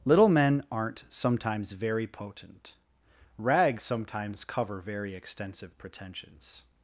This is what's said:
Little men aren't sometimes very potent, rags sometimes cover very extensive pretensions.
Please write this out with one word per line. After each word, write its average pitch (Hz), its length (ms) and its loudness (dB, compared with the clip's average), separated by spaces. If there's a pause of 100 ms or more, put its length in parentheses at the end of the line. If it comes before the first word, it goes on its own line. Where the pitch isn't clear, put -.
Little 185 260 8
men 143 420 6
aren't 113 380 -4
sometimes 110 640 -2
very 110 340 -2
potent, - 680 -16 (640)
rags 131 460 4
sometimes 104 640 -6
cover 104 340 -4
very 101 340 -8
extensive 95 640 -12
pretensions. - 880 -16 (200)